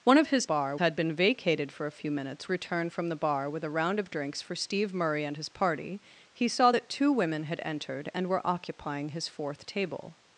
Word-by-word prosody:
One 255 +3 +10
of 310 -1 +6
his 265 -4 +3
bar 145 -3 0
had 165 -2 +3
been 165 -2 +1
vacated 175 - +3
for 150 - -6
a - - -4
few 150 0 -6
minutes 140 +2 -5
return 175 -2 -1
from 170 0 -4
the 165 - -3
bar 145 -2 0
with 160 +2 -5
a 155 - -4
round 165 +6 +1
of 195 -3 -2
drinks 145 -4 -4
for 180 - -8
Steve 200 +3 -1
Murray 155 -4 0
and 145 0 -4
his 155 0 -6
party 185 +1 -1 0.3
he 245 - +1
saw 245 +1 +7
that 240 -1 +3
two 285 +1 +3
women 160 - +1
had 170 +2 -4
entered 145 -2 -5
and 180 0 -2
were 185 -1 0
occupying 150 -4 -3
his 165 +1 -3
fourth 145 -1 -7
table. 185 -3 -5
165 Hz, 225 wpm, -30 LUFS, 150-185 Hz, 0.3 s, One